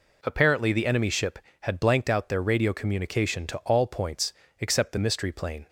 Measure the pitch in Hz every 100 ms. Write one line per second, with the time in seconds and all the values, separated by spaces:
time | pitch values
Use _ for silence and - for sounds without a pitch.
0 | _ _ - - 151 135 113 110 123 123
1 | 107 - 95 - _ _ - 95 113 127
2 | 120 107 - 95 92 113 110 - 104 98
3 | 90 - 107 92 82 - - 117 127 -
4 | 87 76 - _ _ _ 107 - 113 101
5 | 107 - 95 - 87 78 76